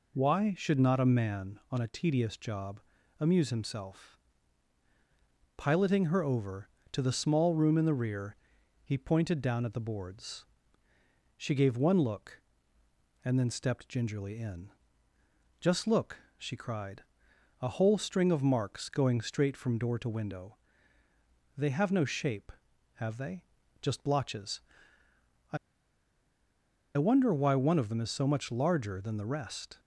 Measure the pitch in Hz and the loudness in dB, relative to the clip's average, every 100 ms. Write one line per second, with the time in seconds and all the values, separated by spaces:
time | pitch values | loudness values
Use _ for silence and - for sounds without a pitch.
0 | _ 135 135 175 214 185 - 139 131 131 | _ 0 2 2 0 -2 0 4 4 4
1 | 127 123 110 101 95 101 _ 123 117 - | 4 4 2 -2 -8 -14 _ -6 -6 -2
2 | 175 131 113 - - 101 98 101 _ _ | 0 0 -2 -6 -8 -8 -8 -12 _ _
3 | _ _ 156 180 135 117 104 110 95 - | _ _ 2 2 2 -2 -4 -10 -12 -16
4 | - _ _ _ _ _ _ _ _ _ | -20 _ _ _ _ _ _ _ _ _
5 | _ _ _ _ _ - 143 165 196 196 | _ _ _ _ _ -6 0 2 4 2
6 | 170 185 147 123 101 95 - _ _ - | 2 0 2 0 -2 -10 -14 _ _ -2
7 | 131 - 151 151 170 160 156 160 160 139 | 0 0 2 4 4 4 4 4 2 0
8 | 117 101 101 - _ _ _ _ _ 139 | -2 -4 -8 -12 _ _ _ _ _ -4
9 | - 160 165 160 127 117 120 120 113 107 | 2 2 4 0 0 -2 -2 -4 -4 -6
10 | 90 107 - - _ _ _ _ _ _ | -8 -12 -14 -16 _ _ _ _ _ _
11 | _ _ _ _ - 135 135 120 147 196 | _ _ _ _ -4 2 2 2 2 4
12 | 127 101 - - _ _ _ _ _ _ | 2 -2 -12 -20 _ _ _ _ _ _
13 | _ _ 127 127 123 - 131 120 - 127 | _ _ -2 0 0 -2 -4 -4 -6 -4
14 | 117 104 98 113 113 87 104 _ _ _ | -4 -4 -8 -8 -8 -10 -14 _ _ _
15 | _ _ _ _ _ _ 170 180 - 214 | _ _ _ _ _ _ 0 0 2 0
16 | 113 - _ _ - 120 - 110 98 98 | 0 -14 _ _ -12 -10 -8 -8 -8 -12
17 | - _ _ _ _ _ 123 - 196 208 | -20 _ _ _ _ _ -6 4 4 4
18 | - 190 180 156 139 127 101 - - - | 0 2 2 4 4 2 0 -8 -6 0
19 | 131 120 - - 139 131 127 117 120 120 | 2 2 -2 0 0 0 -2 -2 -2 -4
20 | 120 110 104 92 95 _ _ _ _ _ | -4 -4 -6 -8 -14 _ _ _ _ _
21 | _ _ _ _ _ - 143 135 202 190 | _ _ _ _ _ -4 -2 0 2 2
22 | 139 - 151 104 - - _ _ _ _ | 2 0 -4 -4 -10 -20 _ _ _ _
23 | 113 113 143 180 _ _ _ _ 143 - | -6 -6 -10 -12 _ _ _ _ -4 -4
24 | 143 143 120 110 98 - _ - - _ | 0 0 -2 -10 -10 -12 _ -20 -20 _
25 | _ _ _ _ _ 156 _ _ _ _ | _ _ _ _ _ -12 _ _ _ _
26 | _ _ _ _ _ _ _ _ _ 143 | _ _ _ _ _ _ _ _ _ 0
27 | 170 269 254 147 139 135 135 175 104 113 | 4 4 4 4 4 4 4 2 2 -2
28 | 117 - 139 143 - 120 151 170 104 95 | -4 0 0 0 -2 -2 0 0 -2 -6
29 | 101 107 104 151 110 - - - | -6 -6 -4 -6 -8 -12 -14 -20